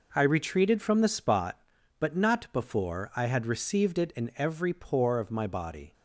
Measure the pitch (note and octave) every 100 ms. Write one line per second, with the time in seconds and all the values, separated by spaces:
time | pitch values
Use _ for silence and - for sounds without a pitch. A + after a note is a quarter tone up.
0 | _ - C#3+ D#3 - F#3 F#3+ A3 - G#3+
1 | A3 - - G2+ F2+ - _ _ _ _
2 | D#3 E3 G#3+ A#3 - B2 - A2+ F2+ F2
3 | G2+ - A#2+ B2+ A2+ A#2 - G3+ G3+ F3
4 | E3 - A#2 - D3+ D#3+ F3+ F3 - C#3
5 | B2 A#2+ G2+ A2+ G#2 F#2 E2 D#2 D2 _